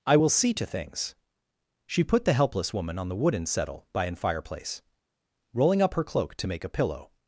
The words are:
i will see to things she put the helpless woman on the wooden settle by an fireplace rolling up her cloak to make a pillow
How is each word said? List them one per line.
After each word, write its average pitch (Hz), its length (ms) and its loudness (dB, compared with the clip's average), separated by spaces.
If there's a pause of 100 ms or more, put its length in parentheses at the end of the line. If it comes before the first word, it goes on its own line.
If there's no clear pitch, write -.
i 143 120 8
will 151 140 6
see 240 240 2
to 110 120 -2
things - 500 -8 (680)
she - 180 0
put 233 220 2
the 156 80 4
helpless 117 420 0
woman 87 260 -4
on 92 100 -4
the 92 60 -4
wooden 110 300 0
settle 73 480 -4
by 92 120 0
an 90 100 -4
fireplace - 640 -6 (720)
rolling 170 280 2
up 190 140 2
her 160 100 0
cloak - 320 -2
to - 100 -6
make 92 200 -4
a 92 40 -8
pillow 85 420 -4 (160)